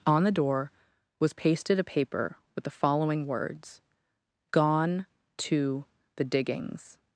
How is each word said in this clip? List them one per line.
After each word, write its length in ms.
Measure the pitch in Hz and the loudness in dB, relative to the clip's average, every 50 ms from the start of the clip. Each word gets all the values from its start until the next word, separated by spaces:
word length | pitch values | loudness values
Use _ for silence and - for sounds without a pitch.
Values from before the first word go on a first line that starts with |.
| _ | _
On 180 | 160 151 151 185 | 4 4 4 4
the 80 | 208 | 2
door 400 | 202 175 147 139 135 135 139 143 _ _ _ _ _ _ _ _ _ _ | 2 2 0 0 0 -2 -4 -6 _ _ _ _ _ _ _ _ _ _
was 140 | 156 156 - | 0 0 0
pasted 460 | - - 160 165 - - - 196 190 | 0 2 2 2 2 0 0 0 0
a 40 | 180 | 0
paper 540 | - - 151 139 _ - 104 110 - 180 _ _ _ _ | -2 -2 -2 -2 _ -2 -4 -4 -4 -6 _ _ _ _
with 80 | - - | -8 -8
the 80 | 143 | -8
following 560 | - - - 143 143 151 156 156 151 156 143 | -4 0 0 2 2 2 0 0 -2 -2 -4
words, 540 | 139 131 107 - - 151 156 - - - - _ _ _ _ _ _ _ _ _ _ _ _ _ _ | -4 -4 -4 -4 -6 -8 -12 -16 -20 -20 -20 _ _ _ _ _ _ _ _ _ _ _ _ _ _
"Gone 540 | - 160 151 151 151 156 160 170 180 185 185 _ _ _ _ _ _ | 2 4 4 4 4 2 2 0 -2 -4 -6 _ _ _ _ _ _
to 480 | - - - 165 147 143 139 135 139 143 _ _ _ _ _ _ | -14 -4 -2 0 0 0 0 -2 -4 -8 _ _ _ _ _ _
the 80 | - 143 | -6 -4
diggings." 720 | 127 143 135 131 - - - - - - - - - - _ _ _ _ | 0 0 -2 -2 -2 -6 -6 -6 -10 -10 -12 -16 -20 -20 _ _ _ _